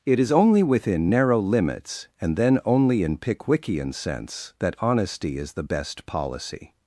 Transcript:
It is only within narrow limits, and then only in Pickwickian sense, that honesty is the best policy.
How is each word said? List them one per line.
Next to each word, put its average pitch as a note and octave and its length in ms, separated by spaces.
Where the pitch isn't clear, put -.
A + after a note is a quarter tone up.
It B2+ 160
is B2+ 120
only G3+ 320
within G#2 480
narrow B2 300
limits, F#2+ 680
and D#2+ 160
then B2+ 260
only B2+ 400
in D#2 140
Pickwickian G2+ 760
sense, - 680
that F2 200
honesty G2+ 580
is D2 140
the E2 120
best D2 440
policy. - 680